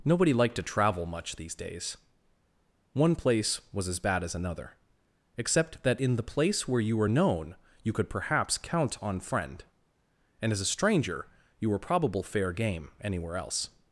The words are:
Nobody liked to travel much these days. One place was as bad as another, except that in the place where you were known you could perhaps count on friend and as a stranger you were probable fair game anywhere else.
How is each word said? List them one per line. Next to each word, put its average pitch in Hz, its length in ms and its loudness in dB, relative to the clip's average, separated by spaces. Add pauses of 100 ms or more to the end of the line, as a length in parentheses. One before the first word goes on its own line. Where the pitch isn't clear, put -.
Nobody 170 300 4
liked 120 220 4
to 92 80 -4
travel 101 420 2
much 85 300 -8
these 80 200 -12
days. 87 420 -10 (960)
One 160 220 4
place 117 460 2 (120)
was 95 140 -2
as 90 120 -4
bad 92 240 0
as 85 120 -6
another, 87 420 -6 (600)
except - 460 0
that 127 180 2
in 127 160 2
the - 80 -2
place - 440 0
where 123 140 2
you 110 160 2
were 107 120 4
known 107 480 2 (280)
you 113 80 0
could - 180 0
perhaps 110 480 -2
count - 440 -2
on 95 180 -4
friend 82 440 -6 (760)
and 113 100 0
as 98 80 0
a 98 60 -2
stranger 139 640 0 (320)
you 107 100 0
were 101 100 2
probable 135 420 0
fair 92 300 -2
game 87 400 -4 (100)
anywhere 87 340 -4
else. - 340 -6 (220)